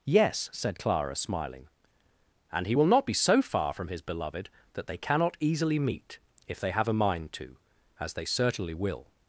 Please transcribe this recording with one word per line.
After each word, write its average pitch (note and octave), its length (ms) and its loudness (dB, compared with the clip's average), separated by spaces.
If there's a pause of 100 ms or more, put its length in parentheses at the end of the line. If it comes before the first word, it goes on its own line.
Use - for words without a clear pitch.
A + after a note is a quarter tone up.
"Yes," E3+ 460 2
said - 300 -6
Clara, D2+ 360 0
smiling, D2 540 -6 (840)
"and F2 140 -2
he A2+ 80 2
will D3 140 6
not B3 220 4
be A2+ 60 -2
so G#3+ 280 4
far D2+ 320 -2
from - 160 -8
his F2 120 -6
beloved E2 480 -6 (240)
that - 140 -8
they E2 100 -8
cannot E3 420 0
easily D#3 400 0
meet - 400 -2 (280)
if - 120 -8
they F#2+ 120 -2
have G#2+ 180 2
a A2 40 2
mind F#2 400 2
to B1+ 240 -12 (420)
as E2 140 -6
they E2 120 -6
certainly G#2 500 0
will." E2 320 -4 (220)